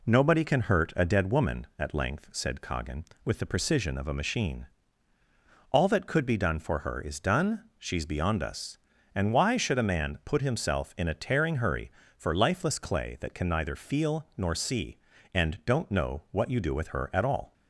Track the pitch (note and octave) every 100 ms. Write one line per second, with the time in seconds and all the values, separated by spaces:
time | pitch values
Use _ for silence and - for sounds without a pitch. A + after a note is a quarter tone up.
0 | - A#2 C#3+ D#3+ D#3 C3+ G#2+ F2 D#2+ -
1 | F2+ G2+ F#2 C3+ F#2+ A#1+ - - C#2+ D2+
2 | B1+ C#2+ - - - C2 - B1 A1 C2
3 | - - - A2 - F#2+ - D#3 F2 C2+
4 | D2 C#2+ D2 B2 F#2 B1 B1 _ _ _
5 | _ _ _ _ _ _ _ C3+ F#3+ G#3+
6 | - D#3+ B2+ A2 F2+ D#2 - D#2 C2+ B1
7 | D2+ C#2+ F#2 A#2+ G3 A3 - _ - F2
8 | D2 D2+ F2 G#2+ A#1+ - - - _ _
9 | _ G2+ G#2 B2 G3 B3 - B2+ G#2+ F2
10 | C#2+ D2 - D3 C#3 A2+ - C#2 C#2 -
11 | E2+ D2+ - C3+ D#3+ D3 A2+ B1 A1 -
12 | - _ F2+ E2+ B2+ F3+ D#3+ - - F2
13 | A#1 A#1+ - - F2 D#2+ D2+ C#2 - D3
14 | D#3 D#3 - - F2+ E2+ - B2 B1 -
15 | _ - - F#2 D#2+ - - C3+ - F#2+
16 | B1+ C#2 _ F#2 - B2 D#2 C2+ D#2 C2+
17 | C2 F#2 B2+ C3+ - _